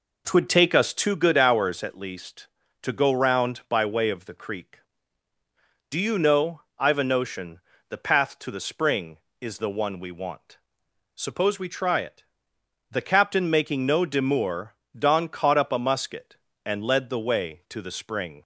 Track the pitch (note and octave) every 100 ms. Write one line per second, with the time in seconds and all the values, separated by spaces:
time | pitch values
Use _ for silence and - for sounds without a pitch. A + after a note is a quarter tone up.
0 | _ _ - F3+ F3+ F3 F3 D#3 A#2+ -
1 | G#3 F#3 E3+ C#3 B2+ A#2 F#2+ F2 - -
2 | G2 F#2 - - - _ _ _ - A#2
3 | C#3 C3 C3 B2+ B2 A#2+ _ A2+ G#2+ A2+
4 | A2+ F#2 F2+ F2 - G2 - - _ _
5 | _ _ _ _ _ _ _ _ _ E3
6 | G#3+ G#3 D3+ D3 D#3+ D#3+ _ - C#3 C#3+
7 | C3 B2+ B2+ - F2 E2 _ _ _ G#2+
8 | - D3+ C#3 - - G2 - - D#3 A#2
9 | E2 D#2+ _ _ A#2+ G2 G#2+ G2+ G#2 F#2+
10 | F#2 F2 F#2 D2+ _ - _ _ _ _
11 | _ - - - G3 G3 F#3 - F#3 D#3
12 | E2+ _ _ _ _ _ _ _ _ C3
13 | - F#3+ G3+ F#3+ F3 D#3 D3+ C#3 C3 D#3
14 | E3+ C#3 C3 C#3 G2 F2 G#2+ _ _ A#2+
15 | C#3+ D#3+ E3 - D3 D3 C#3 B2 B2 C3+
16 | - - _ _ _ _ G#2+ G#2 A2 C3
17 | B2 B2 A2+ A2 E2+ D#2 _ A2+ F2+ -
18 | - G#2+ F2 E2